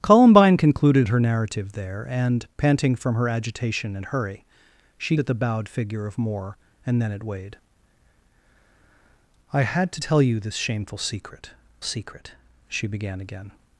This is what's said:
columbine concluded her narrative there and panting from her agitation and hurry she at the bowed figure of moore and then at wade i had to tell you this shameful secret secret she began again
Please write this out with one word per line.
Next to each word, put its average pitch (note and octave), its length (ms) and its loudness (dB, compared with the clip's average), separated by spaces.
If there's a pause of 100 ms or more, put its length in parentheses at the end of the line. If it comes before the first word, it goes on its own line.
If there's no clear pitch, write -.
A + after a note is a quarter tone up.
columbine G3+ 560 8
concluded C#3 520 4
her A#2+ 100 2
narrative A2+ 540 -2
there G2 360 -10
and B2 380 -2 (100)
panting C#3+ 380 2
from A#2+ 180 -4
her A#2+ 160 0
agitation A2+ 680 -6
and G2 100 -10
hurry G#2 380 -6 (540)
she - 220 -2
at C#3 60 -2
the C3 80 -2
bowed A2+ 340 -4
figure G#2+ 380 -8
of G#2 120 -8
moore G2+ 400 -6 (280)
and B2 160 0
then A2 100 -4
at G2+ 120 -10
wade G2 340 -12 (1900)
i A#2+ 120 0
had F3 280 -2
to - 100 -12
tell D#3 220 2
you A#2 180 2
this G#2 180 -10
shameful G#2 420 -6
secret - 540 -12 (300)
secret - 500 -12 (340)
she - 180 -6
began G2+ 360 -8
again G2 320 -16 (260)